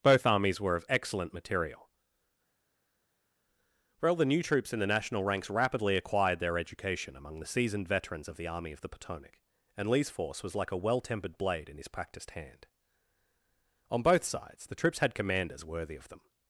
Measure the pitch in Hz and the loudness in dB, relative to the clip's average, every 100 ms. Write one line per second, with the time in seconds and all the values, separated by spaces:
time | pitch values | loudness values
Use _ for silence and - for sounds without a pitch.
0 | 143 131 120 104 98 90 101 87 - 127 | 8 6 6 4 4 2 0 0 0 -2
1 | - 101 87 92 - 95 80 - - _ | 0 -4 -4 -8 -2 0 0 -6 -20 _
2 | _ _ _ _ _ _ _ _ _ _ | _ _ _ _ _ _ _ _ _ _
3 | _ _ _ _ _ _ _ _ _ _ | _ _ _ _ _ _ _ _ _ _
4 | 160 175 135 156 170 143 - 113 98 107 | 0 4 4 4 4 2 2 -2 2 2
5 | - 107 98 98 - 104 127 123 104 95 | 0 0 2 0 0 0 0 2 2 2
6 | - 101 95 87 87 85 82 - 98 90 | 2 4 4 4 0 0 -4 -6 -4 -4
7 | - 69 73 78 - 127 120 104 87 98 | -6 -12 -12 -12 -4 0 0 -2 0 0
8 | - 80 76 87 85 85 82 76 - - | 0 -10 -10 -8 -6 -6 -8 -10 -12 -12
9 | - 82 - _ _ _ _ - 104 135 | -10 -10 -12 _ _ _ _ -6 2 2
10 | 143 - 80 - 95 101 95 92 101 123 | 0 -4 -6 -6 -6 -4 -2 -2 0 0
11 | - 110 85 - 95 85 73 73 - - | -2 -6 -6 -4 -2 -2 -6 -16 -12 -10
12 | 90 - - - 71 - - _ _ _ | -10 -12 -12 -12 -14 -18 -20 _ _ _
13 | _ _ _ _ _ _ _ _ _ 120 | _ _ _ _ _ _ _ _ _ 0
14 | 120 180 - 127 - - - - 165 - | 4 4 2 -8 -10 -18 -14 0 0 2
15 | 135 - 98 92 87 - 78 82 78 73 | 0 0 0 0 0 -6 -6 -6 -6 -10
16 | - - _ _ | -14 -20 _ _